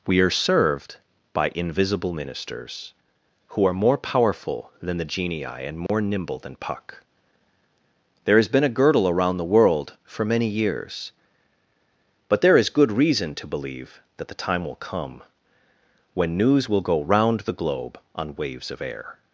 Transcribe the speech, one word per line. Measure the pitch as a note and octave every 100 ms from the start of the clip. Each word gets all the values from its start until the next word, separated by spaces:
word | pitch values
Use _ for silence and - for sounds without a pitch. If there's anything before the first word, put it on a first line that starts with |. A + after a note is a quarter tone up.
| -
We | F#2
are | F#2
served | - - F#3 F2 C#2 - - _ _ _
by | - D2+
invisible | E2+ E2+ D#2+ F#2+ G2 F2+
ministers | E2 C2+ B1+ - A#1+ A#1+ - - _ _ _ _ _ _
who | - F#2+
are |
more | F#2 A2 C#3
powerful | - C3 A2+ F2+ - B1 - _
than | F2 F2
the |
genii | D#2+ - F2+ E2
and | C2 B1 C2+ D#2+
more | E2+ G#2+
nimble | G#2 G2+ D#2+ C2
than | -
Puck. | C2 - C2+ - - _ _ _ _ _ _ _ _ _ _ _ _
There | - G#2+
has | G#2+
been | C3+
a | C#3+
girdle | A#2 C#3+ C#3 F#2
around | F2 F2+ F2+
the |
world | E2+ G#2+ G#2 D#2 C#2+ -
for | _ -
many | G#2+ A#2 A#2
years; | G#2+ G#2+ C2 - - - _ _ _ _ _ _ _ _ _ _ _ _
but | G#2
there | F3+ D#3+
is | G#2+
good | D3 C#3
reason | G#2+ D#3+ C3 E2
to | C#2+ D2+
believe | D2+ C#2 B1+ B1+ - _ -
that | D#2+
the | -
time | - F2+
will | E2 -
come | - F2+ C#2 B1+ - _ _ _ _ _ _ _ _
when | F2+ E2+
news | F2 A#2 C#3 C3
will | G2+
go | F2+ D#2+
round | D2 G2+ A2+ A2+
the | - -
globe | E2 C2+ B1 - _ -
on | D#2 C#2+
waves | C#2+ B1+ -
of | C2+
air. | C2 A1 - - _